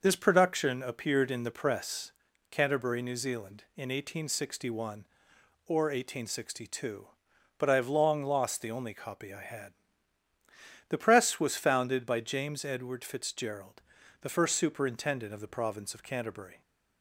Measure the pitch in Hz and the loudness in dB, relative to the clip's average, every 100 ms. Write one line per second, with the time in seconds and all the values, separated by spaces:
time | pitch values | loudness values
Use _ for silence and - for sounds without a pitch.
0 | 190 180 - 180 180 - 143 127 127 117 | 4 6 6 8 6 4 0 0 -6 -4
1 | 151 139 131 127 120 - 147 110 - - | 2 4 4 0 -4 -2 0 0 -4 -8
2 | - _ _ _ _ - 143 139 123 120 | -10 _ _ _ _ 0 2 2 0 -2
3 | 123 123 131 120 95 104 - - 131 135 | -4 -4 -4 -4 -8 -18 -18 -10 -4 -4
4 | 143 165 151 - 139 - 127 113 113 104 | -4 -8 -4 -4 -4 -4 -4 -4 -6 -8
5 | - _ _ _ _ _ - 160 156 135 | -18 _ _ _ _ _ -2 0 2 -2
6 | 131 139 113 - 110 - 110 - 127 98 | -4 -8 -6 -8 -8 -12 -10 -6 -6 -6
7 | 101 _ _ _ _ _ 139 135 123 151 | -14 _ _ _ _ _ 4 4 4 4
8 | 156 151 139 143 123 - 113 117 120 101 | 6 4 2 0 0 -2 -6 -6 -8 -10
9 | - 101 101 98 101 113 101 _ _ _ | -12 -12 -12 -12 -12 -12 -14 _ _ _
10 | _ _ _ _ _ - - - _ 151 | _ _ _ _ _ -20 -20 -20 _ 0
11 | - 233 - - 147 - 147 131 127 131 | 8 8 6 0 0 2 4 4 2 -2
12 | 120 120 113 135 147 147 143 127 123 123 | 0 -2 -2 -4 -4 -6 -6 -6 -6 -8
13 | - 123 - - 113 101 98 - _ - | -8 -8 -6 -6 -6 -6 -14 -20 _ -20
14 | - _ 135 - 165 - 160 - 139 117 | -20 _ -2 2 2 4 0 0 -2 0
15 | 147 135 107 104 104 - 113 104 101 - | -4 -2 -6 -10 -8 -2 -2 -2 -10 -12
16 | - 127 113 101 92 - _ _ _ _ | -6 -4 -4 -8 -16 -18 _ _ _ _